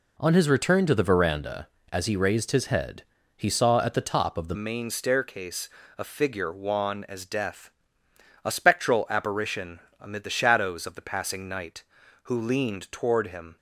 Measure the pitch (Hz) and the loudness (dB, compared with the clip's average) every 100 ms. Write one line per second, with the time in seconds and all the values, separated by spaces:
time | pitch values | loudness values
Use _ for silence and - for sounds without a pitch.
0 | _ _ 151 170 147 139 - 185 180 110 | _ _ 4 4 6 4 4 2 4 4
1 | 92 90 85 76 76 - - _ _ 90 | 6 6 6 2 -6 -10 -14 _ _ -4
2 | 117 98 95 113 - 135 - 101 64 - | 0 2 2 2 0 -2 0 -2 -2 -12
3 | _ _ _ _ 107 - 120 120 117 - | _ _ _ _ -4 2 4 4 2 -2
4 | - 147 85 - 82 104 107 117 117 - | -2 -2 -2 -4 -6 -6 -6 -6 -6 -4
5 | 127 131 127 98 90 - - - - - | 0 0 -2 -10 -10 -10 -12 -16 -20 -12
6 | 104 - 147 104 85 95 98 104 101 101 | -12 -2 -2 -2 -6 -4 -2 0 0 -4
7 | - 98 95 104 98 - - _ _ _ | -10 -14 -6 -4 -4 -8 -20 _ _ _
8 | _ _ _ _ - - 180 - - 117 | _ _ _ _ -6 4 4 4 2 2
9 | 107 107 107 101 104 107 90 82 _ _ | 2 -2 0 -4 -4 -6 -8 -14 _ _
10 | - 104 98 - 123 117 98 85 - 82 | -12 -10 -6 2 4 4 2 -4 -10 -12
11 | - 98 92 95 95 95 82 - _ _ | -8 -6 -6 -8 -8 -10 -10 -16 _ _
12 | - _ - 120 113 131 127 95 - - | -20 _ -6 -4 0 -2 -2 -6 -12 -6
13 | 123 117 101 90 82 80 | 0 0 0 -10 -16 -20